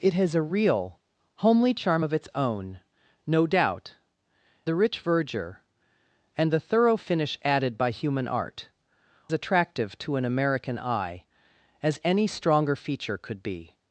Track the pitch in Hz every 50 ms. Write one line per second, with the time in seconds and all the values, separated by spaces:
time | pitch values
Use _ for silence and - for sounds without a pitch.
0 | - 190 165 185 190 170 151 165 156 151 180 208 220 190 123 101 90 92 - _
1 | _ _ _ _ _ _ _ - - 220 226 233 240 254 247 - - 190 165 165
2 | 160 151 156 151 - - - 139 139 123 110 101 95 95 95 87 _ _ _ _
3 | _ _ _ _ _ - 156 160 165 160 185 185 156 104 90 - _ - - _
4 | _ _ _ _ _ _ _ _ _ _ _ _ _ 165 165 175 208 226 - -
5 | - 170 170 165 156 131 - 107 85 85 95 - _ _ _ _ _ _ _ _
6 | _ _ _ _ _ _ _ - 160 160 156 156 - _ 220 226 233 233 226 -
7 | - - 175 165 151 143 - - - 143 139 139 135 127 113 - 127 123 113 -
8 | - 147 139 135 127 - - 117 90 - _ - - _ _ _ _ _ _ _
9 | _ _ _ _ _ - 160 151 - - 196 175 170 - _ - 113 98 - _
10 | - - 143 135 127 120 123 135 139 139 135 127 - 135 120 113 117 123 120 107
11 | 95 87 87 90 _ _ _ _ _ _ _ _ _ _ _ _ - 156 151 -
12 | - 170 185 202 220 202 - - - 170 151 151 151 143 143 - - - 143 -
13 | - - 104 92 - - 110 98 _ 107 92 85 82 82 _ _ _ _